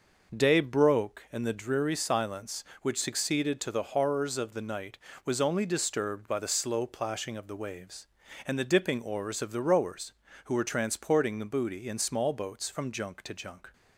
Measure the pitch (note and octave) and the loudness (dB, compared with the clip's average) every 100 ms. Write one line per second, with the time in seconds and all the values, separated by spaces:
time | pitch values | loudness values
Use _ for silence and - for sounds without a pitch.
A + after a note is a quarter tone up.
0 | _ _ _ A2+ C3+ D#3+ C#3 C3 D3 C3+ | _ _ _ 2 6 6 4 6 8 8
1 | G#2 - - A#2 A#2 G#2+ A2 C3+ D3 D#3 | 2 -10 -10 -4 -2 -2 -2 0 0 -2
2 | - A#2+ G#2+ G2 A#2 - - - C3+ A#2+ | 2 2 2 -4 -8 -12 -12 -4 -2 -2
3 | - - - D3+ D3 C#3 - A2+ G2 C#3 | -4 -2 0 0 0 -2 -2 -2 0 2
4 | C#3+ C#3+ C#3+ C3 A2+ A2 A2 G#2 F#2+ - | 2 2 0 -2 -4 -6 -6 -6 -8 -16
5 | - - - B2 C#3+ F3+ G3+ F3 - A2+ | -20 -10 -4 2 2 2 0 0 0 0
6 | G#2 G#2 G#2+ G#2 G2+ - B2 A#2 B2 - | -2 -4 -4 -4 0 -2 0 0 -2 -4
7 | A2 A2 - G#2+ G2+ G2+ G#2 F2+ F#2 - | -4 -4 -6 -8 -10 -8 -8 -8 -14 -18
8 | - _ - - - C3+ C3 F3+ F#3 B2 | -18 _ -20 -12 -4 -2 4 4 4 -4
9 | A#2 G#2 G2+ A2 A2 A#2 C#3 F3+ F#2+ F#2 | -4 -4 -4 -4 -4 -2 4 4 4 -8
10 | - _ _ - - A#2+ A#2 B2 A2 - | -16 _ _ -20 -2 0 2 0 0 -4
11 | - D#3 B2+ G#2+ G#2 C#3 A#2 F#2 A#2+ A2 | 2 4 4 -2 -4 -2 -2 -4 -8 -4
12 | - A#2 B2+ A#2+ G2 - - - C3+ A2+ | -2 0 0 -2 -6 -6 -8 -6 -6 -4
13 | G2+ F#2 - G2 G2+ F2 - _ _ | -6 -8 -12 -12 -12 -16 -20 _ _